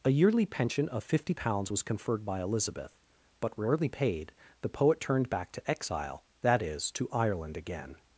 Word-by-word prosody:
A 130 - +4
yearly 200 - +6
pension 145 +2 0
of 110 -4 -4
fifty 155 +3 0
pounds 100 -6 -1
was 100 -1 +1
conferred 110 -1 -2
by 95 -2 -3
Elizabeth, 105 +4 -2 0.4
but - - -3
rarely 150 +8 +2
paid, 100 - -1 0.3
the - - -2
poet 150 +3 +4
turned 130 -2 +1
back 90 -1 -3
to - - -4
exile, - - -4 0.2
that 120 0 +5
is, 75 -1 -2
to - - -2
Ireland 95 -10 0
again. - - -9
115 Hz, 175 wpm, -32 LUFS, 100-140 Hz, 0.4 s, yearly